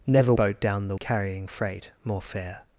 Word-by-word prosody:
Never 135 -2 +7
boat 100 -3 +3
down 100 -2 0
the 100 - -3
Carrying 95 -4 -2
freight 100 0 -5
more 100 -5 -3
fair. 95 -1 -8
100 Hz, 170 wpm, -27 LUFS, 95-110 Hz, -, Never